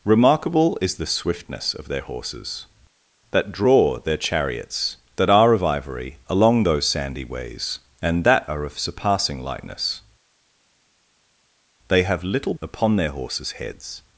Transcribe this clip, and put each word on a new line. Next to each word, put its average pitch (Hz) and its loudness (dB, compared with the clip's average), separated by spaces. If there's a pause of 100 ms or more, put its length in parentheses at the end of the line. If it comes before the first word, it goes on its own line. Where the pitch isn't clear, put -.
Remarkable 147 4
is 95 -2
the 82 -6
swiftness - -6
of - -14
their 69 -4
horses, 62 -10 (640)
that 95 0
draw 98 4
their 78 -2
chariots 67 -4 (200)
that 95 2
are 110 8
of 98 2
ivory 69 -4 (100)
along 110 4
those 78 2
sandy 69 -4
ways 62 -10 (240)
and 85 0
that 123 4
are 73 -4
of - -12
surpassing 87 -4
lightness, - -8 (1800)
they 92 4
have 92 -2
little 135 -2
upon 107 0
their 82 0
horses' 65 -10
heads. - -12 (140)